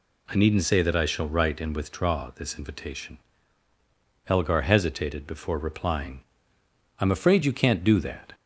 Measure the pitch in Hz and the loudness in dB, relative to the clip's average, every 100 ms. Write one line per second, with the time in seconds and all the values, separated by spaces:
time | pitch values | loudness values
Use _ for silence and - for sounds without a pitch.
0 | _ _ - 98 107 104 85 98 85 82 | _ _ -4 4 4 4 2 2 4 2
1 | 78 - 78 82 80 76 80 78 - - | 0 -2 -2 2 0 0 -4 -4 -6 -4
2 | 87 78 62 - - - 73 - 73 - | -2 -2 -6 -12 -10 -10 -12 -10 -10 -10
3 | - - _ _ _ _ _ _ _ _ | -14 -18 _ _ _ _ _ _ _ _
4 | _ _ - 95 85 82 76 104 87 - | _ _ 0 0 2 0 4 2 2 -4
5 | 76 73 71 80 - 80 78 - 90 78 | -6 -6 -10 -10 -6 -4 -4 -4 -2 -2
6 | 67 65 _ _ _ _ _ _ _ _ | -4 -12 _ _ _ _ _ _ _ _
7 | 98 95 175 196 143 123 131 95 98 104 | 0 2 4 4 2 0 0 2 4 4
8 | 65 - - - | 2 -10 -18 -20